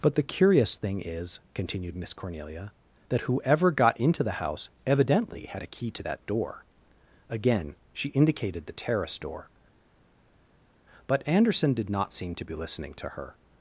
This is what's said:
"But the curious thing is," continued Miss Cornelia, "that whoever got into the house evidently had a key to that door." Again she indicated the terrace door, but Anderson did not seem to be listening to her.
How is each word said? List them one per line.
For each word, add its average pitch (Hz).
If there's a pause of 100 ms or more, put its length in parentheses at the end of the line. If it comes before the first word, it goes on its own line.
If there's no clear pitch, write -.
"But 143
the 156
curious 185
thing 98
is," 85 (140)
continued 90
Miss 90
Cornelia, 82 (360)
"that -
whoever 151
got 131
into 139
the 104
house 76 (120)
evidently 139
had -
a -
key -
to -
that -
door." 101 (640)
Again 107 (180)
she -
indicated 120
the -
terrace 104
door, 71 (1600)
but -
Anderson 175
did 107
not 101
seem 87
to 85
be 82
listening 76
to -
her. 69 (260)